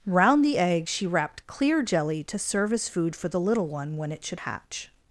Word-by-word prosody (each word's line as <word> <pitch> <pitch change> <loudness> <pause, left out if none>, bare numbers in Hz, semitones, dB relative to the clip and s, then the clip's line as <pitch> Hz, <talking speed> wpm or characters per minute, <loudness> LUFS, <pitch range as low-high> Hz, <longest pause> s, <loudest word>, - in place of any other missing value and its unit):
Round 225 +11 +6
the 290 0 +3
egg 170 -2 +2
she 195 - -1
wrapped 165 -4 -2
clear 300 +2 +1
jelly 155 - -1
to 205 - -6
serve 205 +2 0
as 230 -1 0
food 165 -3 -2
for 180 - -4
the 180 0 -2
little 205 -1 +1
one 150 +1 -7
when 155 0 -5
it - - -14
should - - -7
hatch. - - -8
180 Hz, 225 wpm, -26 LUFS, 155-215 Hz, -, Round